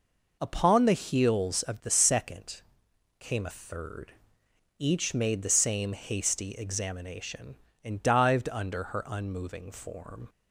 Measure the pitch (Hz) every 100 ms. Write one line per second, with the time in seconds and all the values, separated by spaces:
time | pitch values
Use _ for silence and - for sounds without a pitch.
0 | _ _ _ _ 139 - 170 226 240 185
1 | - 131 123 110 92 - - 107 117 -
2 | - 127 - 90 - - _ _ _ _
3 | _ _ - 120 92 - - 85 80 -
4 | - _ _ _ _ _ _ _ 143 175
5 | - 131 113 107 101 - 123 104 101 101
6 | - 104 - - 98 101 101 98 95 92
7 | 90 90 - - 123 135 _ _ 113 104
8 | 123 120 127 131 - 117 98 90 92 104
9 | - 101 101 92 90 90 92 - - 87
10 | 85 - 120 _ _